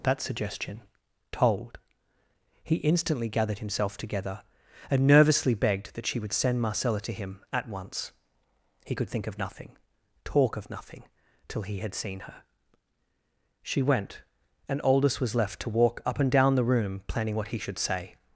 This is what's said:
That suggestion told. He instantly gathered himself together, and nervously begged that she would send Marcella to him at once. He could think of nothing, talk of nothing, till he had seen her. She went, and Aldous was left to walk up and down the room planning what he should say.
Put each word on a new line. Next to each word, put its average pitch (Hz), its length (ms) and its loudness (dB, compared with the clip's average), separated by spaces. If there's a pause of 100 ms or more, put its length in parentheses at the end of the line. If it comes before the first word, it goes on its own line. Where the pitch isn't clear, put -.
That 135 180 0
suggestion 107 600 -6 (500)
told. 113 460 0 (840)
He - 140 0
instantly 151 520 0
gathered 107 300 0
himself 104 380 -4
together, 98 440 -6 (480)
and 135 180 4
nervously 147 460 8
begged 104 400 0
that - 120 -10
she - 140 -2
would 107 140 -6
send 123 260 0
Marcella 110 420 0
to 113 120 -6
him 98 280 -8 (120)
at 127 160 -4
once. 95 420 -8 (760)
He - 100 -4
could 110 140 -2
think 110 180 -4
of 101 100 -8
nothing, - 400 -8 (480)
talk 135 320 2
of 101 120 -10
nothing, - 340 -12 (440)
till 107 140 -4
he 98 180 -6
had 98 140 -4
seen 95 280 -8
her. - 220 -16 (1200)
She - 180 -2
went, 127 420 0 (440)
and 139 140 -2
Aldous 135 380 4
was 113 160 -2
left 110 260 0
to - 80 -4
walk 113 360 4
up 127 140 -2
and 135 120 2
down 135 240 6
the 127 80 2
room 110 440 0
planning 110 280 -2
what 107 140 -2
he 117 100 -4
should 101 200 -6
say. 92 360 -4 (200)